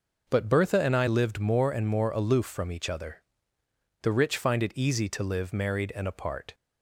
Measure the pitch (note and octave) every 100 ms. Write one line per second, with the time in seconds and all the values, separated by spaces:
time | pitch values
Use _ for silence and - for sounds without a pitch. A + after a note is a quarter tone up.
0 | _ _ _ B2 G#2+ C#3 F#3 G3+ D3 B2+
1 | B2 A2+ A#2+ G#2 G#2 A#2 C3+ C3 G#2+ G#2+
2 | A2 A2 G#2+ B2+ G#2+ - F2+ E2+ - E2
3 | D#2+ - _ _ _ _ _ _ _ _
4 | A2+ A2 D3 - C3 A#2+ A2 - C3 A#2+
5 | G#2 - G2 F#2+ F#2 G#2 G2 G2+ G2+ G#2
6 | F#2+ - E2+ C#2 - - _ _